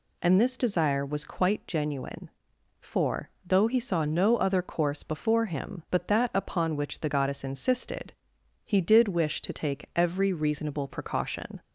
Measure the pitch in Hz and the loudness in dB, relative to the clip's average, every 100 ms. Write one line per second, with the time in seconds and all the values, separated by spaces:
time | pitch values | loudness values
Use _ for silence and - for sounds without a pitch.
0 | _ _ 175 185 254 - 233 185 156 139 | _ _ 4 4 4 2 0 2 2 0
1 | 143 147 - - 185 214 - 160 151 139 | 0 -4 -4 0 0 0 -2 -2 -2 -4
2 | 127 - 160 _ _ _ _ _ - 190 | -6 -10 -12 _ _ _ _ _ -4 0
3 | 143 123 - _ - 185 226 247 - 175 | 0 -2 -8 _ 0 2 4 0 0 0
4 | 151 160 202 233 190 185 - - 147 143 | 0 2 2 4 2 0 -2 0 0 -2
5 | - - - 226 214 165 - - - 175 | -6 -4 0 0 0 -4 -4 -8 -2 -2
6 | - 208 240 190 - 185 165 147 147 - | 2 2 2 -2 -2 -2 0 -2 -4 -4
7 | 151 139 139 143 131 135 - 254 - - | -2 0 0 -2 -6 -2 0 0 -2 -8
8 | - _ _ _ _ _ _ 202 175 220 | -10 _ _ _ _ _ _ 0 6 6
9 | 220 170 151 - - - 151 139 - - | 6 2 0 -2 -8 -4 -4 -4 -4 0
10 | 175 185 196 165 151 147 151 143 139 - | 0 2 0 2 0 0 -2 -4 -4 -6
11 | - 131 131 - - - _ | -4 -4 -2 -6 -8 -10 _